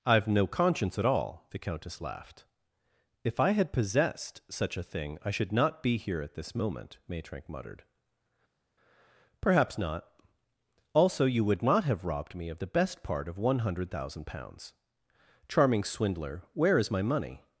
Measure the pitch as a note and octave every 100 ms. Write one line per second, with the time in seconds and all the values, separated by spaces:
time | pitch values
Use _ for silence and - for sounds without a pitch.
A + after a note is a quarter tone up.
0 | - A2+ G#2 G#2 F#2+ - F3+ E3+ F#2 -
1 | A#2 A#2+ A1 - _ - - D#2+ F2 -
2 | D2 - - - _ _ _ _ _ _
3 | _ _ A#2 - D3+ G#3 E3+ - G2+ A#2
4 | E3 - - - _ - F#2+ - E2+ E2+
5 | D2+ D#2 G#2 - F#2+ G#2+ D3+ - B2 A#2
6 | - E2 D2 - - - G#2 B1+ G1+ -
7 | - E2+ - C#2 - C#2+ A1+ - _ _
8 | _ _ _ _ _ _ _ _ _ _
9 | _ _ _ _ - F3+ B2 - E2+ E2
10 | - _ _ _ _ _ _ _ _ D3+
11 | F#3 - C3+ A#2+ G#2 F#2 A#2+ G3 E3 F#2+
12 | F2+ D2 D2+ F2+ E2 D#2+ F2+ E3 F#3 -
13 | - D2+ D2+ F#2 A2+ C3 A2 F2 F2+ D#2+
14 | C2+ D#2 D2+ D2+ G#1+ G1+ - _ _ _
15 | _ _ _ _ - - C3+ A2 - -
16 | G#2 E2+ D2 E2 - - E3+ D#3+ G#2 G2
17 | G#2+ C#3+ E2 - _ _